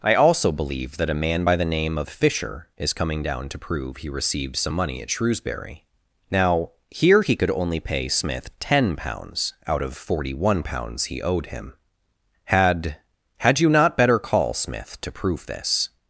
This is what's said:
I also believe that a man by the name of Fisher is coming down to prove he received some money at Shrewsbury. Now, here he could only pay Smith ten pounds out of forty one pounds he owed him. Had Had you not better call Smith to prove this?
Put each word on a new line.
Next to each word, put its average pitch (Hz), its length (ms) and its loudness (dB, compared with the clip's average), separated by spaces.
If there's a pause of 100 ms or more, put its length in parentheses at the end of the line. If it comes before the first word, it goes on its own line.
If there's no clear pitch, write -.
I 110 120 4
also 135 360 4
believe 69 460 -4
that 82 120 0
a 76 120 0
man 82 240 0
by 87 140 4
the 87 80 0
name 80 320 -2
of 73 100 -4
Fisher - 680 -4
is - 160 -2
coming 78 280 -2
down 69 280 -6
to - 100 -10
prove 65 400 -6
he 76 120 -8
received 67 460 -4
some - 180 -4
money 76 300 -4
at - 80 -12
Shrewsbury. - 760 -4 (440)
Now, 90 420 2 (180)
here 190 320 6
he 131 140 2
could 92 140 0
only 85 300 0
pay 67 300 -4
Smith - 500 -4
ten 117 380 0
pounds - 560 -8 (120)
out 76 160 0
of 65 140 -4
forty 69 420 -2
one 92 260 2
pounds 57 420 -6
he 65 160 -8
owed 85 260 -2
him. - 260 -12 (720)
Had 87 520 2 (400)
Had 139 220 4
you 160 100 6
not 156 280 4
better 120 220 6
call 69 340 0
Smith - 480 -8
to - 100 -8
prove - 340 -2
this? - 440 -4 (200)